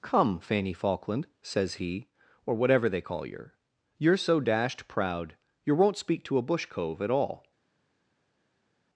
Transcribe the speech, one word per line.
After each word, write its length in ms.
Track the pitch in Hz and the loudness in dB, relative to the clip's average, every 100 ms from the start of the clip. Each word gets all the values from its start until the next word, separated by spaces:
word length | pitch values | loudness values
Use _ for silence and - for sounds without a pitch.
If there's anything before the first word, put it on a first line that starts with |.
'Come, 380 | - 226 135 87 | 2 4 4 0
Fanny 340 | - 104 95 | -2 0 0
Falkland,' 540 | 85 101 92 - 113 - _ | 0 0 0 -2 -4 -6 _
says 320 | - 107 95 | -4 -2 -2
he, 320 | - 90 92 - _ _ _ - | -4 -4 -6 -8 _ _ _ -6
'or 80 | |
whatever 340 | 113 127 131 110 | 0 4 4 4
they 120 | 92 | -2
call 220 | - 80 | -4 -8
yer; 300 | 67 - - _ _ _ _ _ | -8 -12 -16 _ _ _ _ _
you're 180 | 156 190 | 2 2
so 240 | - 165 | 2 2
dashed 480 | 117 110 123 - - | 2 0 0 -4 -6
proud 480 | - 95 87 82 - _ _ - | -2 -2 -2 -8 -14 _ _ 0
yer 80 | |
won't 240 | 147 202 - | 4 4 2
speak 260 | - 165 | -4 -4
to 140 | - 135 | 0 -2
a 100 | 123 | 0
bush 200 | 165 - | -4 -4
cove 340 | - 82 80 | -6 -6 -4
at 100 | 104 | -2
all. 340 | 135 123 - _ _ _ _ _ _ _ _ _ _ _ _ _ _ _ | 0 -2 -6 _ _ _ _ _ _ _ _ _ _ _ _ _ _ _